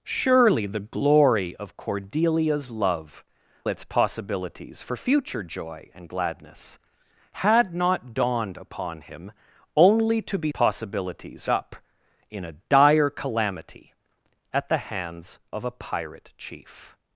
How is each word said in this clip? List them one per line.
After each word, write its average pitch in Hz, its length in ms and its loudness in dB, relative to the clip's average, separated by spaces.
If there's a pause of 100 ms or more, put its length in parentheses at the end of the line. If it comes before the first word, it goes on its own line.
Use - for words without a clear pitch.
Surely, 233 600 4
the 101 140 -4
glory 120 760 4
of 104 200 -10
Cordelia's 147 920 -2
love, 90 520 -2 (440)
its 98 160 -4
possibilities 98 960 -2
for - 160 -6
future 247 460 -2
joy 80 520 -10
and 87 140 -16
gladness, 82 720 -6 (600)
had 214 360 2
not 180 400 -2
dawned 120 420 0
upon 85 460 -8
him 82 300 -14 (440)
only 220 460 6
to - 160 -4
be 151 140 -2
possibilities 101 1000 -2
up - 280 -2 (540)
in 98 140 -8
a 82 80 -8
dire 143 580 4
calamity 110 840 -4 (600)
at 139 160 -2
the 156 100 2
hands 87 600 -8 (140)
of 107 120 -6
a 123 60 -4
pirate 80 680 -10
chief! - 580 -18 (180)